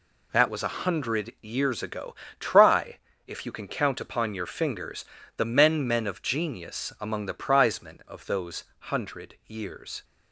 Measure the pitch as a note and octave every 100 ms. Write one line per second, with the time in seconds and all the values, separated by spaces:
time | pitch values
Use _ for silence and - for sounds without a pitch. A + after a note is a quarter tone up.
0 | _ _ _ A2+ A#2+ G#2+ G2+ - F#3 E3
1 | A#2 A2 G#2 _ G#2+ A#2+ C#3 A2+ F#2+ F#2
2 | F#2 - - - - - - F#2+ - -
3 | _ _ - A2+ B2 - G2 - C#3+ B2+
4 | A#2+ B2 A2+ G2 F2 - D#3 A2+ E2 -
5 | - - - - A2+ B2 D#3 D#3+ B2+ A#2
6 | G#2+ F#2 - C#3+ E3+ G2+ E2 - - -
7 | G#2+ G#2+ G2 - - C#3 B2 - E2+ D#2+
8 | - - - G2 F2 - - _ - C3+
9 | G2+ F2+ F2 - _ A2 G2 - - -
10 | _ _ _